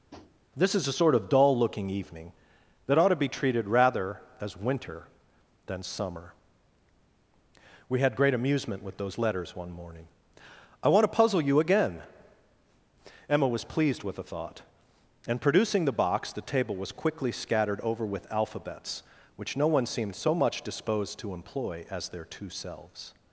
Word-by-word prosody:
This 190 +3 +3
is 180 -9 +1
a 135 - 0
sort 160 +3 +5
of - - 0
dull 135 -1 +7
looking 110 -4 0
evening, 85 -3 -8 0.5
that 140 +2 +4
ought 170 +4 +7
to 185 - +4
be 145 -5 0
treated 120 -6 -1
rather 120 -4 +3 0.2
as 105 0 -7
winter 125 +6 -4 0.6
than 95 -1 -6
summer. 90 -2 -7 1.5
We 130 0 0
had 135 -1 +2
great 140 0 +5
amusement 125 -5 -1
with 95 -1 -11
those 100 -1 -6
letters 95 -6 -2
one 90 -1 -9
morning. 85 -1 -15 0.7
I - - +5
want 215 +2 +7
to 215 - -6
puzzle 225 -6 +5
you 140 0 +4
again." 165 - +2 1.3
Emma 145 -2 +4
was 115 -3 -2
pleased 150 -8 0
with 95 -2 -6
the - - -8
thought; - - -10 0.6
and 120 +1 -2
producing 185 +5 +4
the 135 - +2
box, - - 0
the - - -7
table 130 -7 -2
was 95 0 -6
quickly 155 -5 -2
scattered 105 -3 -1
over 115 -1 -2
with 100 0 -7
alphabets, 110 0 -4 0.3
which - - -6
no 145 +2 +3
one 145 -6 +3
seemed 110 -5 -4
so - - +1
much - - +1
disposed 105 -2 -4
to 100 -4 -7
employ 85 -2 -7
as - - -5
their - - -11
two - - -12
selves. - - -11
120 Hz, 165 wpm, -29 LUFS, 100-140 Hz, 1.5 s, dull